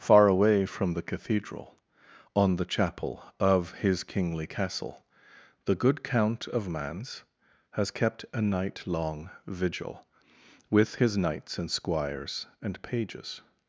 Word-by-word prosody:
Far 105 0 +10
away 100 +1 +6
from 95 -2 -2
the 85 - -3
cathedral, 105 -3 -4 0.6
on 100 -2 +5
the - - -1
chapel - - -2 0.2
of 95 -3 +3
his 95 -3 +1
kingly 85 -4 -2
castle, - - -4 0.6
the 100 - +3
good 135 - +2
Count 115 -2 +1
of 105 -7 -2
Mans 80 - -6 0.5
has - - -1
kept - - -1
a 110 - -2
night 95 -2 -1
long 80 -1 -3 0.2
vigil 90 -2 -4 0.6
with 105 +1 +5
his 115 -5 +3
knights 90 - -2
and - - -4
squires 70 -4 -2
and - - -6
pages. 115 -6 -5
95 Hz, 130 wpm, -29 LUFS, 85-105 Hz, 0.6 s, Far